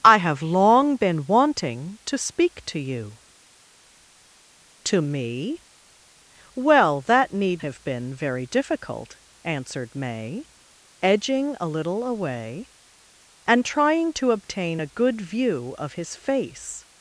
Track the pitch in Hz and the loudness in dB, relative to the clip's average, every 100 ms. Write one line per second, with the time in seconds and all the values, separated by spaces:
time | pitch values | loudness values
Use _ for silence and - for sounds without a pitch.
0 | 226 214 175 139 160 180 202 240 294 269 | 8 8 4 -2 0 4 6 6 4 2
1 | 196 165 139 220 294 - 143 117 160 208 | 0 0 2 4 4 0 -4 -6 -10 -12
2 | - 277 - - 349 - - 160 135 123 | -8 -6 -4 0 0 0 -10 -8 -6 -6
3 | 104 110 - - _ _ _ _ _ _ | -8 -14 -20 -20 _ _ _ _ _ _
4 | _ _ _ _ _ _ _ _ - 190 | _ _ _ _ _ _ _ _ 0 0
5 | 147 143 117 123 190 339 _ _ _ _ | 0 -4 -4 -6 -6 -8 _ _ _ _
6 | _ _ _ - - - 269 294 180 143 | _ _ _ -20 -14 -2 4 6 6 2
7 | 135 247 254 196 196 175 147 - - 123 | 2 2 2 0 -2 -2 -6 -8 -6 -6
8 | 123 131 147 127 127 254 - 320 - 113 | -6 -6 -4 -4 -2 -4 -2 -6 -6 -10
9 | - - _ _ 170 147 127 139 117 139 | -12 -18 _ _ -6 -6 -6 -8 -8 -8
10 | 131 113 110 196 320 _ _ _ _ _ | -8 -8 -8 -10 -12 _ _ _ _ _
11 | 185 208 233 269 285 277 170 156 160 202 | 2 2 2 -2 -2 -4 -4 -2 -2 -4
12 | 247 226 165 123 110 143 247 _ _ _ | -4 -4 -4 -6 -8 -10 -14 _ _ _
13 | _ _ _ _ - 240 247 302 294 320 | _ _ _ _ 2 4 4 2 4 4
14 | 330 - 254 220 - - 175 165 151 - | 0 0 0 0 -4 -6 -4 -4 -6 0
15 | 247 226 175 220 254 147 120 - 143 - | 0 0 -6 -2 -2 -2 -6 -8 -8 -8
16 | 170 - - 269 139 - - - - _ | -10 -8 -2 -2 -4 -10 -16 -16 -18 _